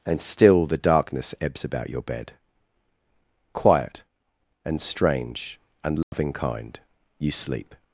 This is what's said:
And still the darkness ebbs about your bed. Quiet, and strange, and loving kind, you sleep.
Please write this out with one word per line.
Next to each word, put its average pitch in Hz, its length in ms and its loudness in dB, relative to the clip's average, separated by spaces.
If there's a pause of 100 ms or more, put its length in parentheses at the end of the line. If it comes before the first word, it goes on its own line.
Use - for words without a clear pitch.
And 82 140 -2
still 95 460 6
the 76 140 -4
darkness 78 600 0
ebbs 71 240 -6
about 64 260 -8
your 64 120 -8
bed. 58 320 -10 (1200)
Quiet, - 500 2 (640)
and 78 160 -2
strange, 64 800 -2 (240)
and 78 160 -2
loving 76 340 -4
kind, 57 480 -8 (380)
you 76 140 -2
sleep. - 440 -4 (180)